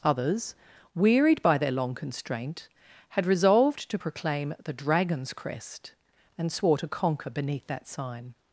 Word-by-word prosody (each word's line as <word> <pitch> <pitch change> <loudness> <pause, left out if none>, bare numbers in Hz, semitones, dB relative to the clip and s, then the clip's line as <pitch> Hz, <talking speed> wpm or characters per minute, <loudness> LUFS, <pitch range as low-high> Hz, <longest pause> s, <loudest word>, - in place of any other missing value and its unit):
Others, 150 - 0 0.4
wearied 255 - +6
by 165 -3 +5
their 140 -1 0
long 130 -1 -2
constraint, 130 +1 -7 0.4
had 195 -4 -1
resolved 195 +11 +5
to 210 -3 -3
proclaim 150 -4 -4
the 155 - -6
Dragon's 155 -2 0
crest - - -11 0.4
and 165 -1 -3
swore 165 -6 +3
to 165 - -6
conquer 160 -2 -2
beneath 140 -3 -5
that 135 -3 -8
sign. 125 -2 -10
155 Hz, 140 wpm, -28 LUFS, 135-185 Hz, 0.4 s, wearied